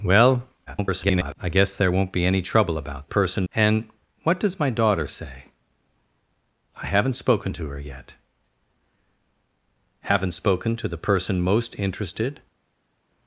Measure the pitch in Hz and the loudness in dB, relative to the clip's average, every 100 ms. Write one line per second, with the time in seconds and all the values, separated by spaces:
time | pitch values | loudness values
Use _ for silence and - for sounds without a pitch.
0 | 98 101 123 127 - _ - - 98 90 | 4 6 6 4 -4 _ -10 -4 -2 0
1 | 95 92 - - 90 95 98 - 92 90 | 2 2 0 -4 0 2 2 2 2 2
2 | 95 90 87 95 92 113 87 80 71 71 | 0 0 2 0 2 2 2 -2 -6 -12
3 | - 104 92 - 92 113 107 110 113 _ | -4 0 0 -2 -2 2 2 2 -4 _
4 | _ _ 156 180 202 - 143 113 113 90 | _ _ -2 0 -2 0 -2 2 2 0
5 | 73 - 67 67 - _ _ _ _ _ | -2 -6 -10 -14 -20 _ _ _ _ _
6 | _ _ _ _ _ _ _ - - 98 | _ _ _ _ _ _ _ -12 0 0
7 | 120 123 - 107 98 85 76 71 71 67 | 0 -2 0 0 0 -6 -8 -8 -10 -14
8 | - - _ _ _ _ _ _ _ _ | -18 -20 _ _ _ _ _ _ _ _
9 | _ _ _ _ _ _ _ _ _ _ | _ _ _ _ _ _ _ _ _ _
10 | - 101 92 - 107 92 113 113 98 82 | 0 0 2 0 0 0 -2 -4 -6 -6
11 | - 98 - 92 90 107 113 - 98 90 | -2 -2 0 0 2 0 -2 -4 -4 -4
12 | 98 - 120 147 _ _ _ _ _ _ | -8 -4 -6 -6 _ _ _ _ _ _
13 | _ _ | _ _